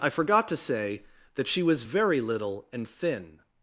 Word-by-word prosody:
I - - +2
forgot 210 +7 +2
to 165 - -1
say 105 -5 -1 0.3
that 135 - -2
she 180 - +6
was 160 -7 +2
very 160 - +1
little 105 -3 -5
and 120 -3 -8
thin. 100 - -6
120 Hz, 180 wpm, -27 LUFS, 105-170 Hz, 0.3 s, she